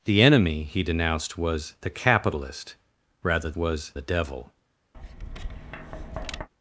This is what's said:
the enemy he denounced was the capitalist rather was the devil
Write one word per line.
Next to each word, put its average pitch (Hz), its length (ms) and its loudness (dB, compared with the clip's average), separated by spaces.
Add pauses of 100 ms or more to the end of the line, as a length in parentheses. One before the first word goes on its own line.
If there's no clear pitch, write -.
the 104 180 6
enemy 92 400 6
he 82 180 -4
denounced 82 560 -2
was 82 440 -2
the 92 100 -6
capitalist 80 840 0 (460)
rather 82 340 0
was 82 380 -2
the - 80 -8
devil 69 500 -4 (2000)